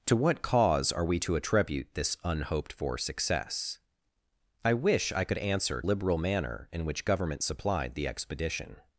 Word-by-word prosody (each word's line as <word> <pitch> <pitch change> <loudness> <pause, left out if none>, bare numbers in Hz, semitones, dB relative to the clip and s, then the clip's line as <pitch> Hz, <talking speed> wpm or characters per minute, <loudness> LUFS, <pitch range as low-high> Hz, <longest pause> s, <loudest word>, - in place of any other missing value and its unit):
To 120 - +6
what 155 +8 +3
cause 95 - +4
are 85 - -1
we 85 0 +1
to - - +1
attribute 70 -2 +1
this - - 0
unhoped 80 -3 -3
for - - -4
success? - - -1 0.8
I 115 - +5
wish 120 - +3
I - - +1
could - - -2
answer 100 -1 0
liberal 95 -4 +1
manner 95 +4 -2
in 85 -1 -5
which 75 - -4
Government 90 -7 0
supplied 60 +1 -1
the 75 -1 -2
expedition. 80 +5 -5
85 Hz, 160 wpm, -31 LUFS, 75-100 Hz, 0.8 s, To